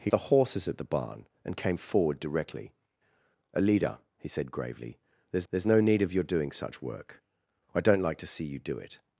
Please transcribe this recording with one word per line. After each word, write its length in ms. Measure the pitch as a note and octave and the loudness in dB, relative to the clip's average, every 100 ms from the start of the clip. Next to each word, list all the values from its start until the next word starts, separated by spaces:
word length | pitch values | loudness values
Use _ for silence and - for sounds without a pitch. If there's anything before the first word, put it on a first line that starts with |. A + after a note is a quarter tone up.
He 80 | G#2 | 2
the 80 | G2+ | 0
horses 500 | - C#3 B2+ G2 D#2 | 4 4 4 -2 -6
at 120 | - | -6
the 40 | |
barn 440 | C2 C#2+ A1+ G#1+ - _ | -4 -4 -4 -12 -18 _
and 100 | - | -10
came 220 | F2+ G2+ F2 | -4 -2 -2
forward 420 | - G#2+ D#2+ C#2+ | 0 2 2 -2
directly. 540 | D#2 D#2 D#2 A1+ G#1 _ _ _ _ _ _ _ _ | -4 -4 -4 -10 -14 _ _ _ _ _ _ _ _
"Alida," 460 | - G2+ G#2 D2+ G#1+ _ _ | 0 2 2 0 -4 _ _
he 100 | - | -8
said 240 | - C2+ | -6 -6
gravely, 460 | C#2 B1 A1+ A#1 - _ _ _ | -6 -8 -8 -14 -16 _ _ _
"there's 180 | F2+ F#2 | -4 -2
there's 180 | F#2 G#2 | -2 4
no 140 | A2 | 6
need 220 | A2 G#2+ | 6 4
of 100 | F#2 | 2
your 100 | F#2 | 0
doing 300 | E2 F2 C#2+ | 0 0 -2
such 300 | - - - | -6 -12 -10
work; 420 | B1+ G#1 - - _ _ _ _ _ | -10 -10 -14 -20 _ _ _ _ _
I 60 | F2 | 2
don't 220 | G#2+ G2 | 4 4
like 160 | F2+ D#2 | 2 -2
to 80 | E2 | -8
see 180 | - | -6
you 160 | D2+ C#2 | -6 -6
do 180 | D#2 A#1+ | -6 -8
it." 220 | G1+ - _ | -10 -20 _